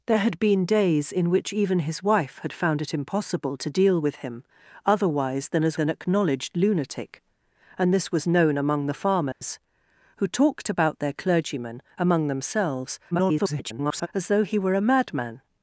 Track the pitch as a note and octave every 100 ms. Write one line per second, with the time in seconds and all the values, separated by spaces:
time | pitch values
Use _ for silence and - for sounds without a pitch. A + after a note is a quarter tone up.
0 | - A3 G#3+ F3 G#3+ G3 F3+ G#3+ F#3+ D3+
1 | D3 F3+ E3+ F#3+ - G#3 G3 F#3 D3+ D#3
2 | G3 G#3+ C#3 - - - E3+ D3+ D3+ D3+
3 | C#3 G3 - F3+ C3+ C3+ D#3 D#3+ G3 F3
4 | D3 - B2+ A#2 - _ - - - G#3
5 | G3 C#3+ C3 C3+ - E3 D#3+ D#3 D3+ -
6 | - G3 F#3+ C3 - F3 G3+ F#3+ C3+ -
7 | - - _ _ _ _ _ - F3+ F#3+
8 | - E3 F3 F3 D#3+ C#3+ C#3+ D3 C#3+ C#3
9 | G3 F#3+ C#3+ - - - _ _ _ _
10 | _ _ F#3+ - D4 - - F3 D#3+ -
11 | D3 - F#3 E3+ D#3 C3+ A#2+ A#2+ _ -
12 | F3+ E3+ D3 C3+ - A3 F3+ C3 C3 -
13 | _ F3 F#3+ D3+ G3+ C#3+ - A#2 C#3+ -
14 | E3+ G3+ F3 G3+ G#3 G#3 F#3+ G3 G#3+ C4+
15 | - C#3+ A#2+ A2+ _ _